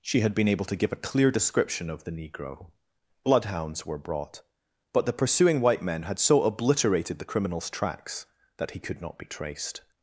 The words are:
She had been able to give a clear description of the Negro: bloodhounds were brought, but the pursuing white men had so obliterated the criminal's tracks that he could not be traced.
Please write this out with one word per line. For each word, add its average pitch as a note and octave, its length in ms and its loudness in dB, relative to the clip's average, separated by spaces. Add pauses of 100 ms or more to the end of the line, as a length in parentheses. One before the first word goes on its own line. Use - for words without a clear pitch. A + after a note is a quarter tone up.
She - 180 2
had G#2+ 120 2
been G#2+ 140 4
able G2+ 180 2
to G2+ 100 -2
give G2+ 160 2
a - 140 -10
clear C3+ 240 4
description - 580 0
of D#2+ 180 -8
the D#2+ 240 -8
Negro: C#2 420 -12 (520)
bloodhounds G2+ 640 0
were D#2 140 -6
brought, D2+ 420 -8 (520)
but - 120 4
the A#2+ 80 -2
pursuing D#3 480 2
white A#2+ 220 2
men E2+ 260 -4
had G2+ 80 -4
so - 240 6
obliterated G#2 800 2
the - 120 -10
criminal's F2+ 400 -2
tracks - 560 -6 (340)
that - 120 -4
he - 80 -12
could - 220 -8
not - 180 -10
be - 60 -12
traced. - 560 -10 (220)